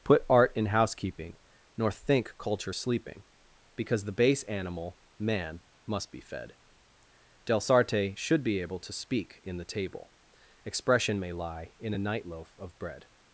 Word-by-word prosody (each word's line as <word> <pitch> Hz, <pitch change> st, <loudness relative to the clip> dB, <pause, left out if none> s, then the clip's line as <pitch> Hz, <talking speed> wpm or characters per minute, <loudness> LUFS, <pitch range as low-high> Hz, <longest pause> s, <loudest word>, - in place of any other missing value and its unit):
Put 145 Hz, -, +7 dB
art 125 Hz, -1 st, +8 dB
in 110 Hz, -1 st, +1 dB
housekeeping, 100 Hz, -6 st, 0 dB, 0.4 s
nor 110 Hz, -2 st, +2 dB
think 120 Hz, +4 st, +1 dB
culture 105 Hz, -2 st, -4 dB
sleeping 120 Hz, +5 st, -3 dB, 0.5 s
Because 105 Hz, -4 st, -1 dB
the 105 Hz, -, -5 dB
base 130 Hz, +6 st, +5 dB
animal, 90 Hz, -4 st, -6 dB, 0.2 s
man, 95 Hz, -7 st, -2 dB, 0.3 s
must -, -, -4 dB
be -, -, -14 dB
fed. -, -, -12 dB, 0.9 s
Delsarte 110 Hz, -3 st, +3 dB
should 160 Hz, +3 st, +2 dB
be 105 Hz, -6 st, 0 dB
able 90 Hz, +1 st, -6 dB
to -, -, -12 dB
speak -, -, -4 dB
in 90 Hz, -2 st, -8 dB
the 85 Hz, -, -8 dB
table 95 Hz, 0 st, -7 dB, 0.5 s
'Expression' 115 Hz, -5 st, +2 dB
may 90 Hz, -2 st, -6 dB
lie 85 Hz, -1 st, -8 dB
in 110 Hz, -1 st, -5 dB
a 105 Hz, -, -2 dB
night 105 Hz, +2 st, -3 dB
loaf 80 Hz, -1 st, -13 dB
of -, -, -15 dB
bread. -, -, -10 dB
105 Hz, 155 wpm, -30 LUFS, 90-115 Hz, 0.9 s, art